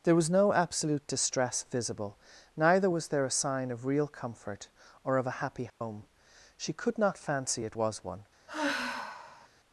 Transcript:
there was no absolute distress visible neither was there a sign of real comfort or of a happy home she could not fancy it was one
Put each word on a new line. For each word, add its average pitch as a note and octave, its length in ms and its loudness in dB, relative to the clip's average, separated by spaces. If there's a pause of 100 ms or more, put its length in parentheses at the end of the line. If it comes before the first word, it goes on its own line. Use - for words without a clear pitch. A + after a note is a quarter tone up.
there E3+ 120 6
was E3 160 4
no G3 200 6
absolute D3+ 540 2
distress - 560 0
visible G#2+ 580 -4 (380)
neither F3+ 320 6
was E3+ 220 0
there C#3+ 160 2
a B2 60 -4
sign C3+ 380 -2
of A#2+ 160 -8
real C#3+ 220 2
comfort A2+ 640 -10 (340)
or C3 140 0
of B2 100 0
a B2 160 -6
happy B2+ 220 -6
home G#2+ 420 -10 (500)
she - 140 -6
could - 260 -2
not G3+ 200 2
fancy C3 480 -4
it A2 140 -6
was A2 280 0
one F#2 220 -10 (1500)